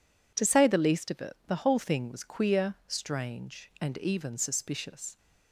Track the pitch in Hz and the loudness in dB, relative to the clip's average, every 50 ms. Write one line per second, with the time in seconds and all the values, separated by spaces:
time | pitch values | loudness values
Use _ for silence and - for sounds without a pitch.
0 | _ _ _ _ _ _ _ - 220 - - 277 277 254 208 175 156 156 160 165 | _ _ _ _ _ _ _ -2 -2 4 6 6 8 8 6 4 4 4 4 2
1 | - - 151 - - - - _ _ - 185 165 - 269 269 240 - - 160 131 | -2 -8 -8 -8 -8 -12 -12 _ _ -4 -4 2 4 4 4 4 2 0 0 0
2 | 123 120 117 - - _ - - 214 208 196 190 190 196 196 _ _ _ - - | 0 -6 -8 -12 -14 _ -4 -2 2 2 2 2 2 0 -6 _ _ _ -10 -8
3 | - - 147 135 123 123 120 120 127 131 - - - _ _ - - 143 127 - | -6 -4 -4 -4 -4 -6 -8 -10 -10 -12 -14 -16 -20 _ _ -6 -4 -4 -4 -4
4 | - 175 196 190 147 127 117 117 - - - - - - 147 - - - - - | -4 -2 -2 -2 -4 -8 -6 -6 -4 -4 -4 -4 -4 -6 -8 -8 -8 -12 -14 -14
5 | - - - _ _ _ _ _ _ _ | -16 -16 -16 _ _ _ _ _ _ _